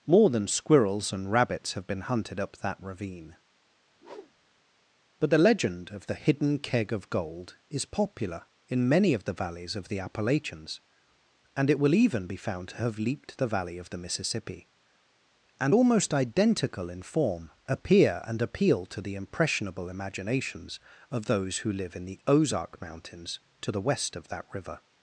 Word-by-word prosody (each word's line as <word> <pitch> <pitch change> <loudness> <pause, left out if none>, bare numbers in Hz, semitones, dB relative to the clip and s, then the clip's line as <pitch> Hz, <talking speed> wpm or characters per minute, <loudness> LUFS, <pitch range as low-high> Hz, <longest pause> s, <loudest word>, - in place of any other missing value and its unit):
More 195 +5 +8
than 105 -4 0
squirrels 105 -6 +4
and 95 0 -5
rabbits 120 +2 +2
have 105 - -9
been 95 0 -5
hunted 115 +1 -3
up - - -5
that - - -5
ravine. 90 -3 -11 1.8
But 155 - +1
the 160 - +7
legend 120 - +4
of 100 -2 -13
the - - -3
hidden 145 -2 +1
keg 120 -6 -1
of 105 -2 -5
gold 90 -4 -6
is 140 -3 -3
popular 110 - -4 0.2
in 125 0 +1
many 175 +3 +6
of 105 - -4
the - - -3
valleys 85 -1 -6
of 100 -4 -9
the 100 -4 -4
Appalachians, 100 - -3 0.7
and 135 +1 +3
it 150 - +4
will 145 +2 +4
even 195 - +4
be 95 - -8
found 90 -2 -7
to - - -12
have 115 -1 -3
leaped 120 +7 -4
the 130 - +1
valley 90 -6 -4
of 90 0 -13
the - - -8
Mississippi 90 0 -5 0.9
and 135 +6 +3
almost 225 -9 +5
identical 135 - +1
in 90 +1 -12
form 90 - -2 0.2
appear - - +5
and 115 +1 -5
appeal 120 - +2
to - - -10
the 100 -1 -7
impressionable 95 - -2
imaginations 95 +6 -5 0.3
of 115 -4 -4
those 95 -3 0
who 110 - -2
live 95 -3 -7
in 90 - -9
the 95 0 -11
Ozark 145 -5 +2
Mountains 85 0 -10 0.2
to - - -3
the - - -3
west - - -1
of - - -13
that - - -9
river. - - -10
105 Hz, 170 wpm, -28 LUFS, 90-140 Hz, 1.8 s, More